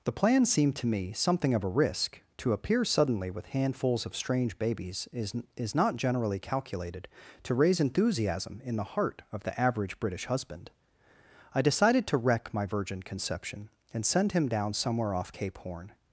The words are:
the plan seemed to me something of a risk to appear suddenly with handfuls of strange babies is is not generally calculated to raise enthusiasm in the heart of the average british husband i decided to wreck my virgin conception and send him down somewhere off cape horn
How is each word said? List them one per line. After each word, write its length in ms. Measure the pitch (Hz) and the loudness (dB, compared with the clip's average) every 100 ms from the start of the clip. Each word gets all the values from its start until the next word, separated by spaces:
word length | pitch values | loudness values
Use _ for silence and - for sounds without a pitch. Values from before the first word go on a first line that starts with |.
the 80 | - | -4
plan 340 | - 214 269 | 2 4 6
seemed 300 | 247 - 147 - | 4 4 4 2
to 100 | 120 | 0
me 260 | 107 92 | 0 -2
something 400 | 107 - 175 139 | -2 0 2 2
of 100 | 117 | 2
a 60 | 95 | 2
risk 520 | 104 127 - - - _ - | 2 2 0 -6 -8 _ -4
to 160 | 131 | -2
appear 300 | 104 - 240 | 0 0 0
suddenly 460 | 233 - 147 110 92 | 2 2 2 2 -2
with 160 | 92 - | -6 -4
handfuls 560 | 135 135 131 131 120 - | -2 -2 0 0 0 -2
of 80 | |
strange 420 | - - 127 120 - | -6 -2 0 0 0
babies 500 | 110 110 90 92 - | -2 -2 -6 -8 -8
is 220 | 123 104 120 - | -6 -4 -6 -8
is 200 | - 113 | -6 -2
not 200 | 147 220 | 0 0
generally 440 | 127 131 123 110 98 | 2 0 0 0 -2
calculated 680 | - 135 - 92 87 90 - - - - | -2 -4 -4 -6 -6 -8 -14 -20 -20 -18
to 100 | - | -2
raise 260 | 123 165 175 | 4 4 4
enthusiasm 800 | 139 170 233 147 104 87 - 107 | 2 4 2 2 0 -2 -6 -10
in 140 | 131 113 | -4 -4
the 200 | 101 - | -2 -2
heart 240 | 202 - - | -2 -4 -10
of 120 | 107 | -6
the 160 | - - | -6 0
average 380 | 127 117 98 - | 0 2 -4 -2
british 260 | 107 87 | -4 -4
husband 460 | - 127 - 80 - _ _ _ _ _ - - - | -4 -4 -4 -12 -14 _ _ _ _ _ -20 -20 -4
i 80 | 135 | 2
decided 460 | 139 - 214 254 214 | 2 4 4 4 2
to 100 | 135 | 2
wreck 340 | 120 117 - | 2 2 0
my 140 | 110 | -4
virgin 380 | 101 104 98 95 | -2 -2 -2 -8
conception 680 | - 98 - 90 - 101 104 _ _ | -8 -8 -4 -6 -6 -12 -14 _ _
and 100 | 117 | -4
send 280 | 113 185 202 | 0 2 2
him 180 | 180 139 | 2 0
down 240 | 110 104 | 0 -2
somewhere 400 | 104 123 117 107 | -2 -2 0 0
off 180 | 92 92 | -2 -4
cape 280 | - 98 - | -6 -8 -6
horn 340 | 92 85 90 - _ | -10 -10 -12 -18 _